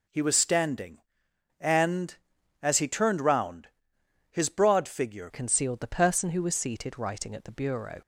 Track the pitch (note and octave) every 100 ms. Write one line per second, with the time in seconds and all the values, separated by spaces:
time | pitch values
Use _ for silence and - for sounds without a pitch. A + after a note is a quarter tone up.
0 | _ D3+ D3 C#3+ - E3+ D#3+ B2+ F2+ D#2+
1 | _ _ _ _ _ _ D#3+ D#3+ E3 F3+
2 | F3+ - _ _ _ _ D3 C#3+ D3 -
3 | A3 F3+ C#3 C3+ F#2 E2+ - _ _ _
4 | _ _ _ - D#3+ - G#3 F#3+ C#3+ -
5 | B2 G#2 F2 - B2 - C3 A#2+ - -
6 | F3+ F3 F3+ F3 F3 E3 C3 A2+ C3 -
7 | G#2+ G#2 A2 G#2+ - G#2 C3+ B2 G#2+ -